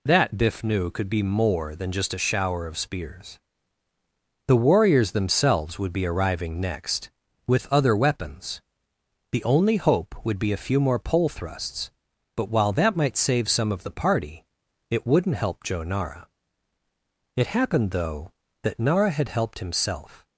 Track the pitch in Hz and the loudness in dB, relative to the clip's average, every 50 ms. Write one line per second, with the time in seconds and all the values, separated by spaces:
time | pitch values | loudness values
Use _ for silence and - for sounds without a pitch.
0 | _ 139 165 185 135 - - 98 117 113 - - - 110 107 98 92 - - - | _ 4 4 4 4 2 2 2 2 0 2 0 -2 0 0 0 0 -2 -2 -4
1 | 107 95 110 107 98 98 98 107 113 110 95 82 78 76 78 80 92 92 90 98 | -4 -2 0 0 0 2 2 2 2 2 2 0 -2 -6 -6 -6 -6 -4 -2 -2
2 | 92 - - 90 - - - 101 95 92 90 87 85 82 80 - - - - 92 | -4 -4 -4 -4 -4 -2 -2 -2 -2 -2 -2 -4 -6 -8 -8 -8 -8 -6 -6 -8
3 | 82 - - 92 - - - _ _ _ _ _ _ _ _ _ _ _ _ _ | -8 -10 -12 -16 -18 -20 -20 _ _ _ _ _ _ _ _ _ _ _ _ _
4 | _ _ _ _ _ _ _ _ _ - 131 117 117 135 180 208 220 202 151 131 | _ _ _ _ _ _ _ _ _ 4 4 4 6 6 6 6 6 6 6 4
5 | 113 - - 107 95 90 - - - 139 117 82 78 80 - - 98 92 87 98 | 4 2 0 -2 -2 0 0 0 2 2 2 2 -2 -6 -6 -6 -6 -4 -2 -2
6 | 92 87 85 92 95 95 92 80 87 80 80 87 92 90 78 73 - - - - | -2 -2 0 0 0 0 -2 -2 -4 -6 -4 -4 -4 -4 -6 -8 -6 -6 -6 -6
7 | - - _ _ _ _ _ _ _ - 123 123 - - 139 147 135 127 107 101 | -8 -12 _ _ _ _ _ _ _ 0 0 0 0 2 0 2 4 4 2 4
8 | 127 147 147 - - 73 73 - - - - - _ _ _ _ _ _ _ _ | 2 0 0 -2 -8 -12 -12 -12 -12 -12 -12 -12 _ _ _ _ _ _ _ _
9 | _ _ _ _ _ _ - 120 - 113 131 156 190 214 226 190 - 160 127 87 | _ _ _ _ _ _ -4 -2 2 2 4 4 4 4 2 2 4 2 2 2
10 | 98 _ - - - 113 107 95 110 104 101 - - - 131 139 139 135 123 117 | 0 _ -12 -6 -4 -4 -2 0 0 0 0 -2 -2 0 0 2 2 2 0 0
11 | _ - - 170 175 143 - - - 80 80 - - - - - - - _ _ | _ 0 2 2 2 0 -2 -6 -10 -10 -10 -10 -12 -10 -10 -10 -12 -12 _ _
12 | _ _ _ _ _ _ _ - 107 98 110 110 107 104 101 123 175 226 196 165 | _ _ _ _ _ _ _ -6 -4 0 2 2 2 4 2 2 2 2 2 2
13 | 151 131 - - - - 127 123 113 - - - 113 107 101 87 - - - - | 0 0 0 -2 0 2 2 0 0 0 0 0 0 0 -2 -4 -6 -12 -8 -2
14 | - 180 202 - 87 76 76 - _ _ _ _ _ _ _ _ _ _ 117 117 | 0 0 0 0 -2 -6 -12 -18 _ _ _ _ _ _ _ _ _ _ -4 -2
15 | - 120 135 180 180 196 135 - 113 98 85 _ - - 98 85 80 85 95 101 | 2 2 2 2 4 0 -2 0 -2 -4 -4 _ -6 -6 -4 -4 -4 -4 -2 -2
16 | 87 73 - 85 - _ _ _ _ _ _ _ _ _ _ _ _ _ _ _ | -2 -4 -8 -14 -20 _ _ _ _ _ _ _ _ _ _ _ _ _ _ _
17 | _ _ _ _ _ _ _ 127 120 - - 233 262 - - 139 110 95 92 90 | _ _ _ _ _ _ _ -2 -2 0 0 -2 0 2 2 0 0 0 0 -2
18 | 85 80 78 73 82 - _ _ _ _ _ _ - 110 - - 113 131 165 190 | -2 -4 -6 -8 -10 -14 _ _ _ _ _ _ -6 -6 -4 0 0 0 2 2
19 | 208 202 147 147 143 - - 117 113 113 - - 95 90 87 - - 104 87 76 | 2 0 0 -2 -4 -2 0 -2 -2 -2 -4 -10 -8 -6 -4 -4 -2 -4 -4 -6
20 | 76 - - - _ _ _ | -10 -18 -20 -20 _ _ _